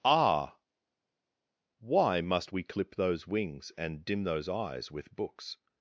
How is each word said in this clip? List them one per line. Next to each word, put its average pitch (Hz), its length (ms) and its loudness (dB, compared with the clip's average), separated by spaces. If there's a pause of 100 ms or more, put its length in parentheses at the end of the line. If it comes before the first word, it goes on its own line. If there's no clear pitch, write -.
Ah! 117 540 4 (1200)
why 117 440 2
must 90 320 0
we 92 100 -2
clip - 320 -4
those 90 320 0
wings 87 500 -4
and 80 300 -6
dim 101 200 -2
those 80 260 -2
eyes 87 420 -6
with 73 240 -12
books? - 400 -8 (240)